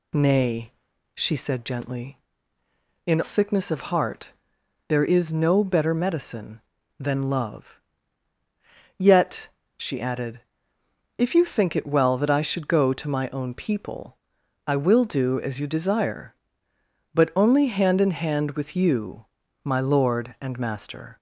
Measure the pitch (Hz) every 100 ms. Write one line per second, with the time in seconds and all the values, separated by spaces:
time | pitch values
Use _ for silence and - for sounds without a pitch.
0 | _ 147 143 135 127 117 117 _ _ _
1 | _ - - 143 - 127 117 123 - 123
2 | 127 - _ _ _ _ _ _ _ _
3 | - 160 - - 202 196 - 147 - 165
4 | 117 - - _ _ _ _ _ _ 147
5 | 147 180 160 160 160 196 196 180 156 165
6 | 185 160 - 113 107 107 _ _ _ _
7 | 139 135 135 135 110 107 - - _ _
8 | _ _ _ _ _ _ _ - _ _
9 | 190 185 - - - _ _ _ - 131
10 | 123 123 120 120 _ _ _ _ _ _
11 | _ - 240 330 349 - 185 170 - 143
12 | 127 127 143 143 151 - 151 165 131 131
13 | 147 135 131 135 127 120 - 208 - -
14 | - _ _ _ _ _ - 143 151 233
15 | 240 143 127 131 - 131 143 160 175 220
16 | 143 - - _ _ _ _ _ _ _
17 | _ - 160 185 214 277 277 196 190 185
18 | 196 156 160 147 147 139 147 180 185 123
19 | 104 117 - _ _ _ 143 131 131 143
20 | 127 120 120 - 135 123 117 107 - -
21 | - -